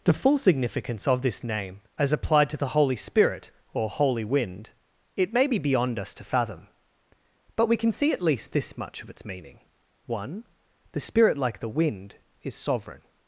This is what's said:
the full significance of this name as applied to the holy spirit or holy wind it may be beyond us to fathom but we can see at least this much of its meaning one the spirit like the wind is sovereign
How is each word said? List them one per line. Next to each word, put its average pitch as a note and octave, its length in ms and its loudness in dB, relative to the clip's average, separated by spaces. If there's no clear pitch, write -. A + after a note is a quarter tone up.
the E3 120 4
full C#4 220 4
significance C3 720 0
of B2+ 140 2
this B2+ 200 0
name G#2 380 -6
as C#3 160 2
applied D3+ 380 2
to D3 60 -6
the C3+ 120 -4
holy C#3+ 260 2
spirit B2 560 0
or A2 160 -2
holy B2+ 340 0
wind G#2+ 460 -2
it G3 160 0
may B3 120 2
be B3 140 0
beyond B2+ 400 0
us F#2+ 160 -8
to - 80 -14
fathom G#2 460 -4
but A#3 100 2
we A3+ 80 4
can A3+ 160 0
see D4 220 2
at - 100 -4
least D3+ 300 0
this - 240 0
much - 260 -10
of A2+ 60 -16
its - 160 -14
meaning F#2 340 -12
one B2 380 -6
the C#3+ 80 -2
spirit G#3 360 4
like B2+ 220 -2
the A#2 80 -6
wind A2 520 -2
is C3 120 -6
sovereign G2 460 -4